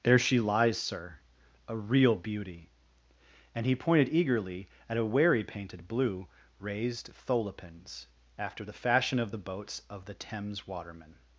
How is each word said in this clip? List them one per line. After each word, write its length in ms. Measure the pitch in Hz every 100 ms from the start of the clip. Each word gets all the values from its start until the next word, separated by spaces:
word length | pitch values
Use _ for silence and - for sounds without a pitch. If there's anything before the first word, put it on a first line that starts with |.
There 160 | - 123
she 200 | - 127
lies, 380 | 107 104 117 110
sir 400 | - 92 87 85 _ _ _ _ -
a 100 | 113
real 380 | 104 135 127
beauty," 520 | 101 98 104 92 85 82 _ _ _ _ _ _ - _
and 100 | 117
he 100 | 120
pointed 340 | 127 165 165 127
eagerly 580 | 160 160 117 92 90 98 _ -
at 80 | 117
a 80 |
wherry 360 | 113 123 170 123
painted 440 | 101 104 98 90 87
blue, 400 | 117 127 95 95 _ _ _
raised 520 | 101 101 120 117 -
tholepins, 960 | - - 123 104 95 87 82 - - - _ _ -
after 260 | 101 -
the 80 | 98
fashion 460 | - 123 123 - 127
of 140 | 113
the 80 | 104
boats 440 | 90 95 101 - _
of 140 | 101
the 100 | 95
Thames 540 | 98 - 107 104 98 -
watermen. 480 | 90 85 82 78 82 _